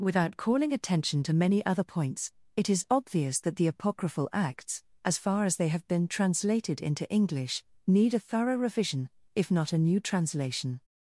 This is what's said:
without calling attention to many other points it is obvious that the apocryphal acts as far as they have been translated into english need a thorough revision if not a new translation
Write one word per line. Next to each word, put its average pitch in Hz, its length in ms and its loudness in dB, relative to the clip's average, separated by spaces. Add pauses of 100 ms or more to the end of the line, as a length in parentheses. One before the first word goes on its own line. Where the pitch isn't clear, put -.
without 185 340 2
calling 277 380 0
attention 160 480 0
to 139 100 -2
many 180 320 4
other 185 200 0
points - 480 -4 (260)
it 208 140 0
is 185 180 0
obvious 165 520 0
that 170 160 -4
the 170 100 2
apocryphal 160 680 -2
acts - 480 -4 (240)
as 180 140 0
far 202 260 0
as 180 120 0
they 170 100 0
have 165 200 -2
been 175 200 0
translated 202 720 0
into 151 300 -4
english 160 520 -2 (220)
need 214 300 4
a 220 40 0
thorough 240 360 -2
revision 208 560 -2 (240)
if 196 160 0
not 165 220 2
a 170 40 2
new 165 220 4
translation 135 840 -4 (240)